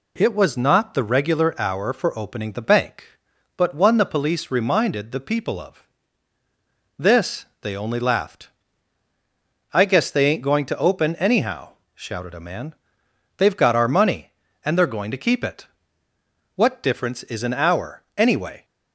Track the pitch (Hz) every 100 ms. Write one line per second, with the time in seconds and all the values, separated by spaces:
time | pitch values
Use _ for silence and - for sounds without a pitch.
0 | _ - 226 202 185 127 131 180 226 -
1 | 107 127 147 156 160 156 101 95 104 -
2 | 170 - 104 113 110 110 113 202 - -
3 | - _ _ _ _ - 175 147 202 233
4 | 196 151 147 165 - 127 113 175 233 107
5 | 107 123 - 226 220 92 73 _ _ _
6 | _ _ _ _ _ _ _ _ _ -
7 | 165 240 - - - _ 107 98 107 120
8 | 123 113 78 _ - _ _ _ _ _
9 | _ _ _ _ _ _ _ 156 196 185
10 | - 143 143 160 135 147 139 143 156 190
11 | 160 165 190 240 110 78 - _ _ _
12 | - 95 90 85 85 95 147 - _ _
13 | _ _ _ _ 202 190 127 117 117 160
14 | 208 110 - _ _ _ 147 170 160 113
15 | 101 123 233 247 95 - - _ _ _
16 | _ _ _ _ _ - 240 - 135 123
17 | 120 127 - 113 120 123 160 160 78 -
18 | _ - 240 131 87 73 _ _ _